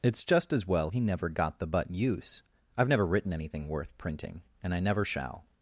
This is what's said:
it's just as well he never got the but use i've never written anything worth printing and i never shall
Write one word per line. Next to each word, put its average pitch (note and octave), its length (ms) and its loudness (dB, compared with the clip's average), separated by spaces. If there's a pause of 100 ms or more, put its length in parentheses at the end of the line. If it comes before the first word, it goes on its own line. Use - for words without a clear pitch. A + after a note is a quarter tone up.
it's A#2+ 220 2
just F3 260 2
as A2+ 140 0
well E2+ 240 2
he G#2+ 120 -2
never F#2 280 0
got D#2+ 320 -2
the F2+ 80 -4
but E2 240 0
use G2 540 -2 (320)
i've B2 100 4
never B2+ 180 4
written F#2 280 2
anything D#2 340 -6
worth D2+ 320 -6
printing E2 440 -8 (200)
and F2+ 100 -2
i F2 60 0
never G2+ 260 2
shall C2 400 -6 (180)